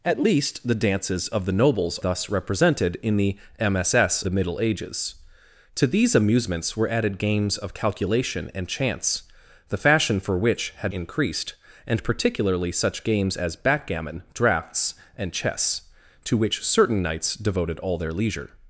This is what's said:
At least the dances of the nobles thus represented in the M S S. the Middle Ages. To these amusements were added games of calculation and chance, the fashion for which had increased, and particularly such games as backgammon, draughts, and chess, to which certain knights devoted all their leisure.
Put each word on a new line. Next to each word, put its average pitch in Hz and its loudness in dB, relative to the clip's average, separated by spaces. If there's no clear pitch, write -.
At 160 0
least 147 2
the 120 4
dances 98 0
of 101 -2
the 92 2
nobles 101 2
thus - -2
represented 98 2
in 107 2
the 98 2
M 101 2
S 92 0
S. 107 2
the 95 0
Middle 90 0
Ages. - -4
To - 4
these 214 2
amusements 104 2
were 110 0
added 110 -2
games 104 0
of - -10
calculation 98 -2
and 92 -6
chance, - -4
the - -4
fashion 143 4
for 92 0
which 107 0
had 98 -4
increased, - -4
and 113 -2
particularly 92 0
such - -2
games 101 0
as 87 -4
backgammon, 82 -4
draughts, - 0
and 90 -6
chess, - -4
to 120 0
which 104 0
certain 120 4
knights 82 -4
devoted 87 -2
all 90 -2
their 80 -4
leisure. 92 -4